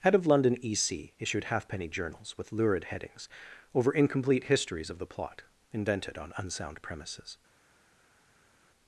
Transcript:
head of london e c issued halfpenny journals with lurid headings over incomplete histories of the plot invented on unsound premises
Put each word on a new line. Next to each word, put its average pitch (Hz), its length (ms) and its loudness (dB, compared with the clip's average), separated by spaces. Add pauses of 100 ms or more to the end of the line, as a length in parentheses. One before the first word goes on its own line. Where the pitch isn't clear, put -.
head 185 140 6
of 185 100 4
london 139 380 6
e 110 100 -2
c 78 460 -2
issued 107 260 -2
halfpenny 98 420 -4
journals - 480 -8
with - 160 -10
lurid 107 340 2
headings - 440 -12 (460)
over 131 160 4
incomplete 139 540 4
histories 85 440 0
of 85 80 -10
the 87 80 -8
plot - 380 -10 (280)
invented 104 460 -2
on 80 200 -12
unsound 85 440 -8
premises - 560 -14 (1500)